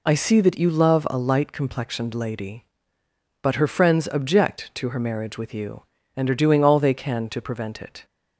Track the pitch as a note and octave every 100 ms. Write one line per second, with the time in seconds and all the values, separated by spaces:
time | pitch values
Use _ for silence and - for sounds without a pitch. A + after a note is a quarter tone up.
0 | - D3+ - A3 F#3 - E3+ D#3 D#3+ D#3+
1 | D3+ B2+ B2+ C3+ D3 - C3+ - A#2 -
2 | A#2 A#2 A2+ A2 G2 A2+ _ _ _ _
3 | _ _ _ _ C3+ C3 D3+ - F3+ E3
4 | D3 D3 C3+ G3 F3 - - - B2 B2
5 | A#2 A2 A2 - A2+ G#2+ G#2 A2 _ _
6 | _ - C3 B2 D3+ D3+ D3 D3 C#3 C3
7 | - A#2 A2+ B2+ - A#2+ A2 A2 - -
8 | _ _ _